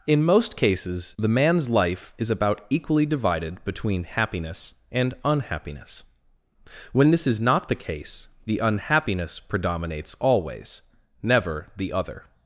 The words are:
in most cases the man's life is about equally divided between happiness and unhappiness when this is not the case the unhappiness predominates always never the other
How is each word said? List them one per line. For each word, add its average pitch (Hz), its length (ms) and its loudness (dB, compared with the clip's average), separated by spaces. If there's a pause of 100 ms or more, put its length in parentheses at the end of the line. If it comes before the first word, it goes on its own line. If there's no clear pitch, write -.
in 151 160 4
most 196 340 4
cases 90 600 0
the 110 80 2
man's 139 420 2
life 92 480 2
is 110 140 0
about 104 400 0
equally 151 340 2
divided 92 580 -2
between 95 420 -2
happiness 85 680 -4 (180)
and 127 220 0 (100)
unhappiness 127 800 -4 (880)
when 139 200 6
this 165 160 2
is 113 120 2
not 127 300 2
the 123 60 2
case - 540 -8 (160)
the 110 120 0
unhappiness 107 840 0
predominates 85 760 -4
always 85 680 -2 (400)
never 90 460 0 (100)
the 95 160 -4
other 85 320 -4 (200)